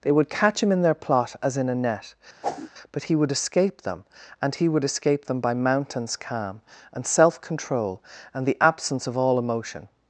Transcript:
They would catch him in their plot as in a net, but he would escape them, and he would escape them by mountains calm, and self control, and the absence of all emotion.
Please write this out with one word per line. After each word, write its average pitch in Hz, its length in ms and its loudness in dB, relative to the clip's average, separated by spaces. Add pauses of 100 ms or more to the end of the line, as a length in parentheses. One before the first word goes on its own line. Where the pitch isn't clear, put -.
They 143 100 0
would 147 200 4
catch 208 320 2
him 202 80 2
in 185 100 2
their 160 140 4
plot 127 480 0
as 135 140 -2
in 127 120 0
a 127 60 -2
net, 120 400 -4 (760)
but 143 120 -6
he 160 120 0
would 147 160 2
escape 185 500 0
them, 92 220 -8 (360)
and 135 140 -2
he 165 140 0
would 151 160 2
escape 143 420 0
them 127 140 -4
by 120 140 0
mountains 127 640 -2
calm, 107 460 -8 (300)
and 123 140 -8
self 165 360 4
control, 117 580 -4 (320)
and 131 140 -6
the 135 140 0
absence - 480 2
of 123 100 -4
all 127 220 2
emotion. 117 480 -6 (220)